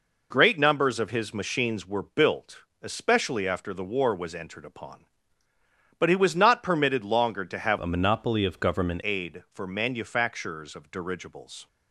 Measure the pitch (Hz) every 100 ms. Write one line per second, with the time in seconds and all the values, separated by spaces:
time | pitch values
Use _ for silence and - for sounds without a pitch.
0 | _ _ _ 127 190 180 151 147 139 113
1 | 101 117 107 104 95 - 120 107 92 101
2 | - - 143 78 - - _ _ 107 -
3 | - 233 - 120 92 90 - 92 92 127
4 | 131 92 87 85 82 - 76 - 73 71
5 | _ _ _ _ _ _ _ _ _ _
6 | 170 190 190 160 214 240 - 165 139 131
7 | 101 113 117 98 90 98 113 104 87 87
8 | 95 113 123 110 98 - 92 87 90 85
9 | 104 98 87 87 _ - 95 98 120 120
10 | 101 123 117 - 101 80 76 85 76 95
11 | 87 90 80 71 64 - - _ _